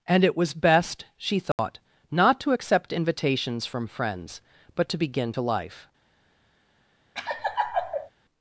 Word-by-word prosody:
And 185 Hz, +2 st, +5 dB
it -, -, +6 dB
was 170 Hz, -3 st, 0 dB
best, 165 Hz, 0 st, +4 dB
she 205 Hz, -, -1 dB
thought, -, -, -3 dB, 0.3 s
not 265 Hz, +1 st, +6 dB
to 280 Hz, -, +1 dB
accept 185 Hz, -7 st, +2 dB
invitations 135 Hz, -8 st, 0 dB
from 120 Hz, -1 st, -5 dB
friends, 105 Hz, -, -6 dB, 0.3 s
but 175 Hz, -1 st, +1 dB
to 180 Hz, -, -2 dB
begin 135 Hz, -8 st, -2 dB
to 120 Hz, +3 st, -4 dB
life. 115 Hz, -8 st, -4 dB
160 Hz, 120 wpm, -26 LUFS, 120-175 Hz, 0.3 s, it